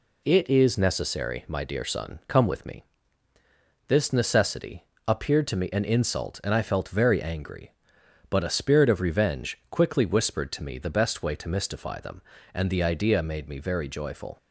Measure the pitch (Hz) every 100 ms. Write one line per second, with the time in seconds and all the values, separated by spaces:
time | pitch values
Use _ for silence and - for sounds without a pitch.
0 | _ _ 139 180 - 135 131 - 95 -
1 | - 76 62 62 - 76 67 69 - -
2 | 50 - - 131 110 65 - - _ _
3 | _ _ _ _ _ _ _ _ _ 143
4 | - 127 - 117 98 - - - _ _
5 | - 110 - 151 147 95 92 101 101 117
6 | 117 - 57 - - 110 107 98 - 98
7 | 123 98 80 80 73 - - _ _ _
8 | _ _ _ 95 85 - - 147 135 92
9 | 90 80 104 67 - - _ - 165 -
10 | 104 107 - - 71 - 71 64 85 101
11 | 113 - - 76 85 92 - - - 50
12 | - 90 _ - - - 95 92 85 82
13 | 107 98 80 78 71 71 85 90 73 73
14 | 73 - - - _